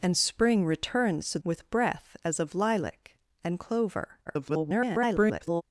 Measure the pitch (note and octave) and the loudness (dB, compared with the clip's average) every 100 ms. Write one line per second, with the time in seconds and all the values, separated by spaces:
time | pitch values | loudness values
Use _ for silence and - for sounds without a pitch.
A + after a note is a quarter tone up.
0 | F3+ F3+ - - A#3 A3 E3 D#3+ - B3 | 2 0 0 2 2 4 2 0 -2 0
1 | A#3+ D#3 - D#3+ E3+ E3 - A3+ A#3 - | 0 0 -4 -4 -4 -6 -2 0 0 -2
2 | - - E3 D#3+ D#3 F3 A3 A3 A#2 - | -12 -6 -4 -2 -4 0 0 0 -2 -8
3 | - _ _ _ E3+ F3 - A#3 A3 - | -20 _ _ _ -6 -6 -4 -2 0 -4
4 | - - - D3+ C3+ D#3 D3+ G3+ B3 G#3 | -8 -14 -8 -8 -2 -2 0 0 0 0
5 | A#3+ G3+ G#3+ - - E3+ - | 2 4 2 2 -2 -4 -2